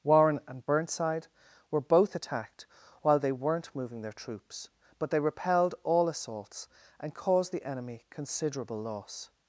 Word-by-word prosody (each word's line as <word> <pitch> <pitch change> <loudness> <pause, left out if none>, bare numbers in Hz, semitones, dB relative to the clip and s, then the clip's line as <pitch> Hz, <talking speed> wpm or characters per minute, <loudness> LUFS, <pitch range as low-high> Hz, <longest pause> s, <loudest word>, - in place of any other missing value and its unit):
Warren 155 0 +7
and 130 -1 -13
Burnside 160 +2 0 0.4
were 150 -1 +2
both 175 +8 +5
attacked 115 -9 -7 0.3
while 150 -1 +6
they 140 -1 +1
weren't 155 +6 -2
moving 120 -4 -7
their 110 -1 -8
troops, 115 -3 -11 0.3
but 155 - -3
they 155 - +4
repelled 175 +4 +2
all 170 +1 +4
assaults, 110 -9 -8 0.3
and 150 0 -8
caused 185 -1 +2
the 175 - -5
enemy 125 -4 -8
considerable 140 -6 -4
loss. 110 -3 -8
150 Hz, 145 wpm, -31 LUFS, 125-165 Hz, 0.4 s, Warren